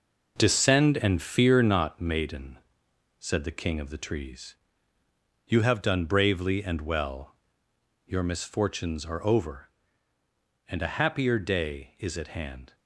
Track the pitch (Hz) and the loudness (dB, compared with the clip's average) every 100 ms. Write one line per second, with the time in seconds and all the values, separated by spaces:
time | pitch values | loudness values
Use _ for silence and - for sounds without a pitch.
0 | _ _ _ - 107 - - 135 151 143 | _ _ _ 2 2 4 4 6 6 4
1 | 104 87 - - 127 127 113 95 78 - | 2 0 0 2 6 6 4 4 0 -4
2 | 85 80 76 71 67 - _ _ _ _ | -2 -2 -2 -8 -14 -18 _ _ _ _
3 | _ _ - 90 78 - 92 78 71 78 | _ _ -4 -4 -4 -6 -4 -4 -8 -10
4 | - 78 65 - - _ _ _ _ _ | -8 -8 -8 -14 -20 _ _ _ _ _
5 | _ _ _ _ _ 113 117 113 107 92 | _ _ _ _ _ 4 4 2 0 0
6 | 82 98 101 90 92 95 98 82 78 80 | 2 4 4 2 0 -2 -2 -6 -2 -2
7 | 71 67 69 _ _ _ _ _ _ _ | -4 -8 -16 _ _ _ _ _ _ _
8 | _ 92 87 85 - - 101 - 87 80 | _ -4 -2 -4 -6 -2 -2 -2 -6 -6
9 | 78 82 104 117 78 69 - _ _ _ | -8 -4 0 0 0 -12 -20 _ _ _
10 | _ _ _ _ _ _ - 85 80 - | _ _ _ _ _ _ -10 -6 -6 0
11 | 156 - 127 117 90 92 78 71 - _ | -2 0 0 0 0 -2 -2 -8 -14 _
12 | 95 85 76 - 71 65 64 _ | -8 -8 -8 -10 -10 -12 -18 _